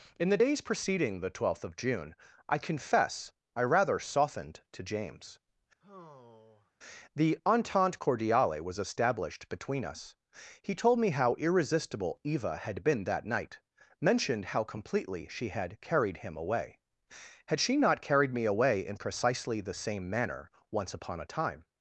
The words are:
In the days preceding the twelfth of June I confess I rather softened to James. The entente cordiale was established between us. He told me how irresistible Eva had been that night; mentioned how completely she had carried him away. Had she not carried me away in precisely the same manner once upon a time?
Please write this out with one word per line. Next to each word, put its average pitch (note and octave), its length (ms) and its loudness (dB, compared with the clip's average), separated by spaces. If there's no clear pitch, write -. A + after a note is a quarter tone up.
In E3+ 100 2
the G3+ 140 4
days C#4 200 2
preceding E3 580 -2
the F2+ 100 -4
twelfth F2+ 360 -2
of F2 100 -10
June F#2 400 -4
I D3 80 2
confess - 760 0
I A#2+ 60 0
rather C#3 360 4
softened B2 640 -2
to - 100 -16
James. G2 600 -8
The D#3 320 2
entente G3 540 4
cordiale A2 600 4
was F2+ 200 -6
established G#2+ 680 -2
between B2+ 380 -6
us. - 300 -12
He G3+ 120 -4
told A#3 260 4
me A3 100 4
how B2+ 240 2
irresistible D3+ 920 0
Eva A#2 320 -2
had F#2+ 280 -8
been C3 200 2
that F#2 220 -2
night; A2 340 -4
mentioned C#3 460 0
how A#2 180 -2
completely G#2+ 640 -6
she A2+ 220 -8
had F#2+ 320 -6
carried A2 420 0
him E2 140 -10
away. F2+ 420 -4
Had D3+ 100 0
she B3+ 160 2
not A#3 240 4
carried C#3 320 4
me A#2+ 140 0
away G#2 400 4
in G2+ 100 -6
precisely A#2 640 -2
the F#2 140 -6
same F#2+ 360 -6
manner F#2 400 -4
once G#2 240 -4
upon F2+ 260 -8
a D2+ 60 -8
time? G2 400 -6